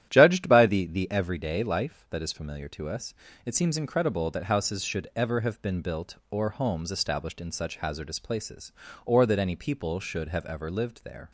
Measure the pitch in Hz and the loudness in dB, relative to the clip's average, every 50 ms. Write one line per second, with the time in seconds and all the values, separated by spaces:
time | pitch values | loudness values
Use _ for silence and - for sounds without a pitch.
0 | _ _ - 127 147 175 180 180 - - 123 120 117 101 101 98 90 82 80 95 | _ _ 10 10 10 10 8 2 6 8 8 10 10 8 6 2 0 0 -2 -2
1 | 92 - 101 101 90 87 90 80 76 78 80 92 120 107 85 90 120 160 - - | -2 0 0 -2 0 0 -4 -4 -2 -2 -2 -2 -2 0 0 -2 -2 -4 -8 -16
2 | _ _ - 80 80 76 - - 80 73 73 71 71 73 - - 76 76 95 120 | _ _ -6 -6 -6 -6 -8 -8 -8 -8 -8 -8 -10 -12 -10 -8 -8 -6 -6 -8
3 | - - - - - - - - _ 240 226 - 175 170 151 156 151 131 - 165 | -10 -12 -16 -20 -20 -20 -20 -12 _ -6 -2 -2 -2 0 -2 -4 -6 -4 -2 -2
4 | 175 151 95 - - - - - 80 92 107 101 - - 107 95 - - - 98 | -2 0 0 0 -2 -2 -2 -4 0 2 0 0 2 -2 -6 -6 -6 -4 -4 -6
5 | 82 - _ 113 120 113 120 120 110 120 107 - - 101 92 90 78 90 82 78 | -6 -6 _ -4 -2 0 0 -2 -2 -2 -4 -4 -4 -4 -4 -2 -2 -4 -4 -4
6 | 87 - - - _ _ - 104 107 107 - - 135 117 90 80 85 87 95 - | -6 -10 -14 -20 _ _ -4 -2 -2 -2 -2 -2 -2 -2 -2 -2 -4 -6 -6 -4
7 | - - 78 73 80 80 - - 85 82 - - 85 80 - - - 78 73 78 | -4 -2 -4 -4 -4 -8 -10 -8 -10 -10 -6 -6 -6 -8 -6 -6 -6 -6 -6 -6
8 | 78 69 - - - - 117 110 - - - - - - _ - - - - - | -8 -10 -10 -12 -6 -6 -6 -6 -6 -10 -16 -16 -18 -20 _ -20 -20 -20 -20 -14
9 | - - 117 123 127 107 107 98 98 90 87 - - - 143 - - 80 82 92 | -2 2 4 6 6 6 4 2 2 0 -2 -4 -4 -6 -4 -2 -2 -2 -2 -2
10 | - - - 85 80 76 90 85 - - 80 76 78 80 90 104 117 120 120 - | -4 -4 -4 -4 -4 -2 -4 -4 -4 -6 -8 -6 -6 -4 -2 -4 -4 -4 -6 -14
11 | _ - - - - - | _ -14 -14 -14 -16 -16